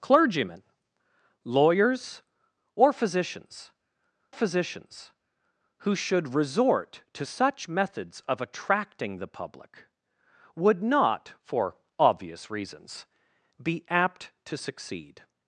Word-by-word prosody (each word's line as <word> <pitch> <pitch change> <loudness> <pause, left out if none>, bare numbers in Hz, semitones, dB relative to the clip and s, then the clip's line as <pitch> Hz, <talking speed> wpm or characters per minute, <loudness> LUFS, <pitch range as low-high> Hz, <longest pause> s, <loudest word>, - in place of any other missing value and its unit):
Clergymen, 190 - +4 0.8
lawyers, 175 - +3 0.5
or 270 +3 +8
physicians 185 - -4 0.6
physicians, 180 -7 -4 0.7
who 205 -1 0
should 175 -9 -1
resort 185 - +1
to - - -7
such 270 -5 -1
methods 185 - -3
of - - -2
attracting 200 - -3
the 95 - -8
public, - - -15 0.7
would 200 +3 +3
not, 275 +4 +2
for - - -3 0.2
obvious 85 +3 +2
reasons, 105 -3 -10 0.6
be 165 0 -3
apt 180 +1 +1
to - - -8
succeed. 75 -3 -11
180 Hz, 95 wpm, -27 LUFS, 140-225 Hz, 0.8 s, or